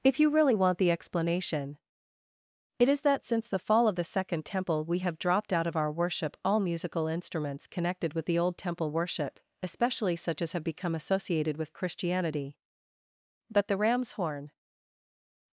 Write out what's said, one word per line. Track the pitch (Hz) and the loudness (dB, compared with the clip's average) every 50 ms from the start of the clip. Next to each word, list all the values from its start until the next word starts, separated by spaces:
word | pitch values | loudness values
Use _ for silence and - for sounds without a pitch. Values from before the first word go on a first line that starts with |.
| _ | _
"If | 269 262 - | 4 4 6
you | 302 302 | 2 4
really | 285 311 311 277 233 | 4 4 4 4 4
want | 190 185 185 180 - | 4 4 2 4 4
the | 190 175 | 2 2
explanation, | 170 - - - - 170 165 170 170 180 180 - - 147 139 143 143 _ _ _ _ _ _ _ _ _ _ _ _ _ _ _ _ _ _ _ _ _ | 2 0 -4 -6 -4 -2 0 0 0 0 -2 -2 -2 -4 -4 -6 -10 _ _ _ _ _ _ _ _ _ _ _ _ _ _ _ _ _ _ _ _ _
it | 247 262 | 4 4
is | 285 285 | 4 4
that | - 285 277 - - | 4 2 2 2 0
since | - 233 226 - | -2 -2 -2 0
the | - - 185 | -2 -6 -6
fall | - - 214 226 240 | 0 2 4 4 4
of | 220 185 | 4 2
the | 175 170 | 0 -4
second | - - 196 190 - 175 156 151 | -2 -2 -4 -2 0 -4 -4 -4
Temple | - - 190 185 - 160 156 156 | -2 -4 -2 0 0 0 -2 0
we | 165 170 180 | 0 -2 0
have | 185 180 160 - | 0 -2 -4 -2
dropped | - 180 180 202 - - 196 | 0 0 0 0 0 0 0
out | 165 165 | 0 0
of | 170 156 | 0 0
our | 160 151 151 | 0 -2 0
worship | 151 165 175 175 - - 170 147 - _ - | 0 -2 -2 -2 -2 -4 -4 -6 -6 _ -2
all | 196 208 220 | 0 2 2
musical | 196 175 170 165 - 165 - 170 160 | 2 0 -2 -2 -4 -4 -2 -2 0
instruments | 160 160 175 - - - 165 151 143 139 139 - | 0 -2 -4 -4 -4 -4 -4 -2 -2 -6 -8 -12
connected | - - 180 170 175 180 _ - 156 151 | -8 -4 -2 -2 -2 -2 _ -4 -2 -2
with | 165 156 | -4 -2
the | - 170 170 | 0 0 2
old | 170 180 175 | 0 0 -2
Temple | - - 185 175 - 165 151 | -4 -6 -6 -2 -2 -4 -2
worship, | 147 165 170 175 - - 151 135 _ - _ _ _ _ | 0 -2 -2 -2 -2 -4 -4 -4 _ -12 _ _ _ _
especially | - 175 - _ 233 254 - - 226 185 170 | -8 -8 -2 _ 0 0 0 0 0 0 0
such | 165 - - 160 - | 0 -2 -4 -2 -2
as | 170 160 - | -2 -2 -4
have | 170 156 | -4 -4
become | 165 151 - - 170 165 | -4 -6 -4 -4 -4 -2
associated | 160 - - 196 196 - - 175 160 151 156 147 | -2 0 0 0 -2 0 -2 0 0 0 0 -2
with | 156 156 - _ | -2 -6 -8 _
Christianity. | - 190 175 - - - 170 180 185 180 160 143 147 139 139 - _ _ _ _ _ _ _ _ _ _ _ _ _ _ _ _ _ _ _ | -6 -6 -4 -4 -2 -2 -2 0 0 -2 -2 -2 -4 -6 -6 -12 _ _ _ _ _ _ _ _ _ _ _ _ _ _ _ _ _ _ _
But | 208 208 196 | 0 0 2
the | - 202 | 2 0
ram's | 190 208 226 240 247 247 - - | 2 2 2 2 2 -2 -4 -4
horn | - 185 156 147 143 143 143 _ _ _ _ _ _ _ _ _ _ _ _ _ _ _ _ _ _ _ _ _ | -2 -2 -2 -2 -4 -8 -12 _ _ _ _ _ _ _ _ _ _ _ _ _ _ _ _ _ _ _ _ _